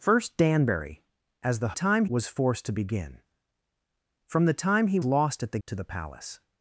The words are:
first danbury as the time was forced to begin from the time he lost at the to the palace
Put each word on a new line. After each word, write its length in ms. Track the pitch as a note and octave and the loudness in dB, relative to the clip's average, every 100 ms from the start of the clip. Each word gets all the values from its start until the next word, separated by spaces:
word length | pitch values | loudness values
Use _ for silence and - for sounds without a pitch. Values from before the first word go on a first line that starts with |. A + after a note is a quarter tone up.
first 340 | - A#3 - | 4 2 0
danbury 680 | - D#3+ D#3 B2+ F2 D2 D2+ _ _ _ _ | 2 4 4 2 0 -4 -14 _ _ _ _
as 160 | B2+ A#2 | -4 -2
the 180 | A2+ | -2
time 360 | - F#3+ G#3+ G3+ | -2 2 2 2
was 200 | A#2+ - | 0 -2
forced 400 | - B2+ A#2+ - | 0 0 0 -4
to 60 | |
begin 500 | G#2 G2 A2 D2+ B1 _ _ _ _ _ _ _ _ _ _ _ | -4 -2 -4 -6 -14 _ _ _ _ _ _ _ _ _ _ _
from 180 | D#3+ | 2
the 80 | E3 | 2
time 360 | D3 F#3+ G#3 A3 | 2 0 2 2
he 120 | F#3+ | 0
lost 380 | B2+ C#3 D3+ - | 2 2 0 -2
at 80 | A#2+ | -6
the 80 | A2 - | -6 -6
to 80 | |
the 100 | G2+ | -10
palace 540 | F#2 F#2 D#2 C2 - - _ _ | -8 -10 -10 -12 -16 -18 _ _